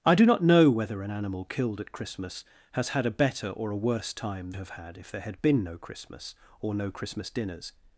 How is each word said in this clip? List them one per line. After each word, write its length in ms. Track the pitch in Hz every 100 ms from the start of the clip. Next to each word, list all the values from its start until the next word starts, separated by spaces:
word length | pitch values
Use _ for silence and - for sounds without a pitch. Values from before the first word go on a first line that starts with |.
I 120 | -
do 100 | 175
not 180 | 226 233
know 280 | 170 170 156
whether 320 | 113 107 101
an 80 | 98
animal 340 | 104 101 92
killed 340 | 95 - 123 101
at 120 | 104
Christmas 520 | - 107 - 92 - - _ _
has 180 | - 123
had 160 | 139
a 60 | 117
better 380 | - 135 - 104
or 200 | 92 110
a 80 | 104
worse 360 | 117 113 -
time 380 | - 107 95 90
have 160 | 92 92
had 280 | - 85 85
if 140 | 92
there 80 | 101
had 200 | 107 95
been 200 | 151 139
no 160 | 90 85
Christmas 560 | - - - - - - - -
or 140 | 107
no 160 | 104 101
Christmas 400 | - 101 - 92
dinners. 420 | 127 101 82 - _ _